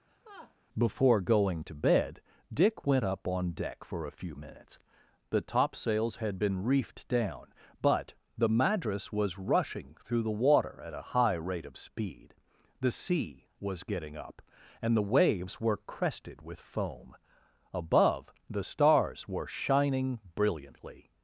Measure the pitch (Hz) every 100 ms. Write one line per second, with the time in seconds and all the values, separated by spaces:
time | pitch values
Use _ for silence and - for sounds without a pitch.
0 | _ _ 440 392 277 _ _ - 113 -
1 | 131 110 90 110 98 82 78 73 131 156
2 | 73 85 _ _ _ 104 202 - 143 131
3 | 104 95 95 90 90 82 76 - - 87
4 | 76 - 90 71 - 131 - - _ _
5 | _ _ _ 110 - 123 143 - 120 107
6 | 113 - 110 92 101 95 107 139 113 -
7 | - 120 104 65 65 _ - _ 143 101
8 | 76 - _ - 113 113 151 208 117 98
9 | - 104 101 95 95 165 151 107 - -
10 | - 117 110 107 131 143 - - 82 73
11 | - 123 117 87 85 87 71 - - -
12 | 104 62 60 - _ _ _ _ 127 -
13 | - 180 90 65 _ _ 98 90 - 92
14 | 76 76 65 - _ - - - 117 113
15 | 104 127 175 98 90 - 113 104 - -
16 | - - - 69 78 85 - - 95 64
17 | 64 - _ _ _ _ _ 92 82 135
18 | 185 73 - _ _ 104 92 - 147 147
19 | 82 65 - 92 76 - - 139 143 131
20 | 131 123 - - 104 80 69 - 78 73
21 | _ _